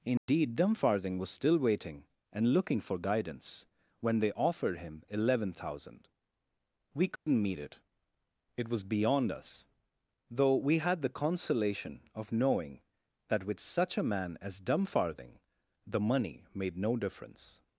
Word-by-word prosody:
Indeed 125 +2 +2
Dumfarthing 100 - +2
was 95 0 -2
still 155 - +4
waiting 100 - 0 0.3
and 115 +4 +3
looking 185 - +3
for 95 - -4
guidance 95 -6 -2 0.3
when 115 -1 +2
they 110 -1 +2
offered 100 - 0
him 80 -2 -12
eleven 105 -1 +1
thousand. - - -10 0.9
We 180 +6 +3
couldn't 140 -10 0
meet 95 -6 -1
it. 75 - -12 0.8
It 120 -1 -3
was 115 -3 -1
beyond 110 +7 +2
us, - - -8 0.6
though 135 +2 +4
we 150 +5 +3
had 175 -1 0
the 130 -1 -1
consolation 120 - -1
of 110 0 -8
knowing 115 - +1 0.5
that 105 -3 0
with 105 +1 -4
such 180 +1 +2
a - - +3
man 95 -5 -2
as 100 0 -5
Dumfarthing 90 - -1 0.5
the - - -1
money 110 - 0
made 95 -2 -4
no 110 +5 +1
difference." 100 -5 -7
110 Hz, 140 wpm, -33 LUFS, 95-135 Hz, 0.9 s, still